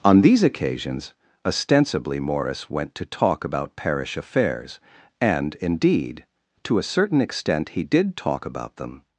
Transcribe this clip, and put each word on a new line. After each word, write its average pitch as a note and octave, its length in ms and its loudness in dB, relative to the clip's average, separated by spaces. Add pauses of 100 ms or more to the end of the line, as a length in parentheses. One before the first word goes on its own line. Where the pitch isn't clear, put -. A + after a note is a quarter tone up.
On G2 180 8
these G#3+ 220 6
occasions C2 680 -2 (320)
ostensibly F2 720 0
Morris C#2 500 -4
went D2+ 240 -6
to - 120 -10
talk - 380 0
about C#2+ 320 -6
parish C#2 400 -4
affairs, C2+ 640 -4 (400)
and, D2+ 360 0
indeed, E2+ 680 0 (400)
to A2+ 140 0
a F2 60 0
certain F#3 360 0
extent E2 500 -2
he F2+ 140 -6
did F3+ 320 0
talk C#2+ 300 -4
about B1 320 -10
them. C2 280 -14 (140)